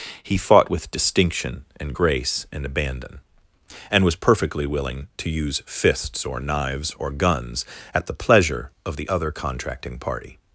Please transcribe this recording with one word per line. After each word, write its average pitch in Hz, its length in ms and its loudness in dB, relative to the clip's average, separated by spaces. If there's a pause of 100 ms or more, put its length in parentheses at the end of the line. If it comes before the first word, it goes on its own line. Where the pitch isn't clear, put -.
(200)
He - 160 -2
fought - 340 8
with - 220 -2
distinction 71 720 0 (120)
and 73 180 -6
grace 69 600 0
and 71 140 -8
abandon 67 540 -6 (720)
and 98 120 6
was 85 120 4
perfectly 80 500 2
willing 69 420 -4 (100)
to - 120 -6
use 76 360 -4
fists - 600 -2
or 64 140 -6
knives 71 580 -4
or 71 140 -6
guns 69 520 0 (300)
at - 120 0
the - 80 -8
pleasure 80 580 4 (140)
of 80 100 -6
the 73 140 -8
other 78 240 -2
contracting 65 680 -8
party. - 400 -8 (160)